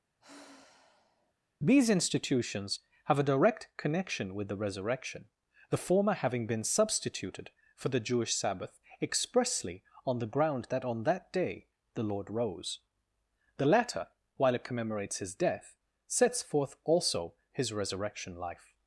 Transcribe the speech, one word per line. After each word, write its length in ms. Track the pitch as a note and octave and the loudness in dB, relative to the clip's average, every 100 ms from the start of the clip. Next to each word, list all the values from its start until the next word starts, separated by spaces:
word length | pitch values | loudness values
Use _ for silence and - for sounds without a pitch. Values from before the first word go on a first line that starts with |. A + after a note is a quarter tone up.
| _ _ D4 C#4+ C#4 C#4 - - _ _ _ _ _ _ _ _ | _ _ -20 -20 -20 -20 -20 -20 _ _ _ _ _ _ _ _
These 260 | D#3 C#4 A#3 | 6 6 8
institutions 880 | F#3+ - - - C3 - G2+ G2 - _ _ | 4 4 0 2 0 2 -4 -6 -8 _ _
have 160 | - C#3+ | 0 2
a 80 | C#3+ | 4
direct 400 | C3+ G3+ G#3+ - - | 6 4 2 -14 -6
connection 580 | D#3 E3 F#3+ - G2 | -2 -2 -2 -6 -4
with 140 | G2 G#2 | -4 -6
the 80 | G2+ | -2
Resurrection, 720 | G#2 G2 G2 C3 - - - _ _ _ _ | -2 -2 -4 -4 -6 -14 -18 _ _ _ _
the 60 | C#3+ | -4
former 360 | - F#3 G3+ | 2 4 4
having 320 | F3+ B2+ A#2+ | 2 0 0
been 200 | A2 A2+ | 0 -2
substituted 880 | G#2+ - G#3+ - - - F#2+ - - _ _ _ | 0 2 2 2 -4 -4 -8 -8 -16 _ _ _
for 120 | C#3+ | -2
the 120 | B2 | -2
Jewish 340 | G#2+ B2 A2 | 0 0 0
Sabbath 460 | - A2 F#2+ G2+ _ _ - | -2 -2 -4 -8 _ _ -8
expressly 840 | D#3 - - A#3+ A#3+ - - F2+ _ - | -2 -2 0 0 0 -2 -6 -10 _ -8
on 140 | - B2 | -4 -2
the 80 | A2+ | -2
ground 400 | C3+ D#3 C3 - | 0 0 0 -2
that 140 | C3 | -4
on 200 | B2+ A2+ | -2 -2
that 280 | G#2+ - - | 0 -2 -2
day 360 | F#3 C#3+ F2 _ _ _ | -2 -2 -4 _ _ _
the 80 | - | -4
Lord 260 | G#2+ G2+ F#2+ | -2 -2 -4
rose; 520 | G#2+ A#2 F2+ - - _ _ _ _ _ _ _ - | -2 -2 -4 -10 -10 _ _ _ _ _ _ _ 0
the 80 | C#3 | 4
latter, 420 | G#3+ A#3 - E2 _ _ - | 4 2 -6 -8 _ _ 2
while 200 | C3 B2 | 2 2
it 80 | |
commemorates 540 | - A#2+ A2+ G#2+ G2+ - | -2 -4 -2 -4 -4 -6
His 180 | G2 - | -8 0
death, 400 | F3 G#2+ - _ _ _ _ | 0 0 -10 _ _ _ _
sets 340 | - A#3+ - | 2 2 2
forth 360 | - D3 C#3 - | -2 -2 -2 -6
also 520 | - E3+ - G2 E2+ _ _ | 2 2 2 -2 -6 _ _
His 200 | - A#2 | -4 -2
resurrection 600 | G#2 F#2+ F#2+ G#2 - - | -2 -4 -4 -6 -6 -10
life. 400 | E2+ F2 E2 - _ | -8 -8 -8 -18 _